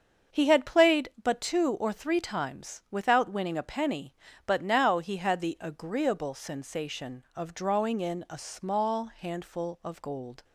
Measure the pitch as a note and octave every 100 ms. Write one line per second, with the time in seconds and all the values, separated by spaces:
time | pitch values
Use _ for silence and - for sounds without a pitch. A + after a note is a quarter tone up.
0 | _ _ _ - C#4+ D4+ - E4+ E4 D#4
1 | C4 - B3 A#3 - F4 D#4+ G#3+ G#3+ G3+
2 | D4 E4+ - G3 C3+ C#3 - - _ G3+
3 | B3 B3 A3+ G3+ F3+ D#3+ - C4 D4+ D#3
4 | - _ - - - F#3+ F3+ A#3+ B3+ F3
5 | E3+ F#3+ F#3+ F3+ E3+ - E3+ D#3 E3 A#3
6 | D4+ F#3+ D3 C3+ - C#3 C3+ E3 D3 -
7 | B2+ B2+ _ - E3+ E3+ F#3+ G#3 A3 A3+
8 | F3 F3 - D3+ - - F#3 G#3 A3 A3+
9 | A3+ - F3+ F3 - F3 E3+ E3+ E3+ E3
10 | D3 C#3 B2 B2+ _